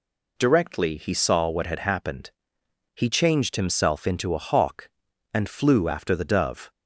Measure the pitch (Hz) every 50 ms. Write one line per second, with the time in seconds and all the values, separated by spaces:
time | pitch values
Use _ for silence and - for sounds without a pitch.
0 | _ _ _ _ _ _ _ _ 127 123 147 170 170 - - - 90 80 78 78
1 | - - 87 - - - 95 85 82 82 80 87 80 80 82 - - 101 98 90
2 | _ 80 71 64 - - _ _ _ _ _ _ _ _ _ _ _ _ _ -
3 | 127 120 - - 170 165 160 147 123 - - - 98 87 - - 92 82 76 -
4 | - 98 90 87 - 92 82 78 - - - 131 87 69 - - - _ _ _
5 | _ _ _ _ _ _ - 110 104 - - - 139 147 139 110 85 80 73 76
6 | - - 95 82 87 - 104 98 80 65 62 - - - _ _ _